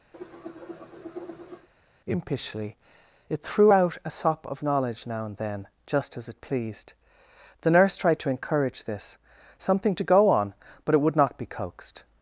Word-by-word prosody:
Impishly, 110 -9 -4 0.5
it 155 -1 -5
threw 210 0 +6
out 180 -4 +5
a 160 - -2
sop 160 0 0
of 140 +1 -9
knowledge 130 -6 -2
now 110 -1 -6
and 105 -1 -11
then, 105 -2 -7 0.2
just 145 -2 -1
as 120 0 -5
it 115 - -15
pleased. 115 -6 -6 0.7
The 165 - +3
nurse 185 +2 +7
tried 165 -4 +2
to 140 - -2
encourage 130 0 -2
this 105 -3 -6 0.4
Something 195 0 +1
to 195 - -3
go 195 +3 +6
on, 100 - +2 0.3
but 155 - 0
it 150 - +6
would 155 +1 +1
not 140 -4 +3
be - - -8
coaxed. - - -10
145 Hz, 150 wpm, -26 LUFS, 115-170 Hz, 0.7 s, nurse